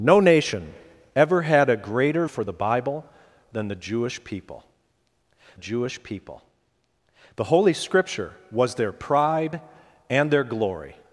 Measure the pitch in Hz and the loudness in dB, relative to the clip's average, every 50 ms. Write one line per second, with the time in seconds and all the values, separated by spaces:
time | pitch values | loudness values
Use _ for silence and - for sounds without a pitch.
0 | 104 139 185 208 196 175 165 156 151 - - 98 82 76 - - - - - _ | 6 6 6 8 8 6 6 6 4 0 -6 -8 -10 -14 -18 -20 -20 -20 -20 _
1 | _ _ _ 131 156 156 185 175 160 156 156 143 143 131 117 107 98 101 107 123 | _ _ _ 2 2 4 2 -2 2 2 4 4 4 4 2 0 -2 -4 -2 0
2 | 135 147 151 170 170 151 - - 107 98 90 - 98 107 117 127 123 139 143 156 | 0 0 0 -2 -4 -4 -4 -6 -6 -6 -6 -4 -2 -2 -2 -2 -2 -4 -8 -8
3 | 156 - _ _ _ _ _ _ _ _ - 110 107 101 101 92 87 95 110 117 | -12 -18 _ _ _ _ _ _ _ _ -10 -8 -6 -6 -8 -10 -8 -6 -4 -4
4 | 117 123 - - _ - 107 95 _ - - - _ _ _ _ _ _ _ _ | -4 -4 -8 -12 _ -12 -14 -14 _ -16 -20 -20 _ _ _ _ _ _ _ _
5 | _ _ _ _ _ _ _ _ _ - _ 90 87 95 110 120 123 123 - - | _ _ _ _ _ _ _ _ _ -20 _ -20 -10 -6 -4 -4 -4 -6 -8 -12
6 | _ - 107 92 _ - 73 - _ _ _ _ _ _ _ _ _ _ _ _ | _ -12 -12 -12 _ -16 -20 -20 _ _ _ _ _ _ _ _ _ _ _ _
7 | _ _ _ _ _ _ _ - 110 110 156 175 214 196 156 - - - - 185 | _ _ _ _ _ _ _ -8 -2 2 2 4 4 4 2 0 -4 0 2 2
8 | 185 - - - 95 82 - - - - 110 117 127 120 - - 113 101 90 - | 2 0 -6 -8 -10 -10 -12 -20 -20 -6 0 0 0 0 0 -2 -2 -4 -4 -10
9 | - - 143 143 147 156 160 160 160 156 160 160 - - - - - _ _ _ | -4 0 2 2 2 2 0 -2 -4 -4 -6 -10 -14 -18 -20 -20 -20 _ _ _
10 | _ _ 123 139 147 151 147 143 135 123 123 110 110 98 92 80 73 69 - - | _ _ 0 0 2 2 2 0 0 -2 -2 -2 -2 -2 -2 -6 -12 -16 -18 -20
11 | _ _ | _ _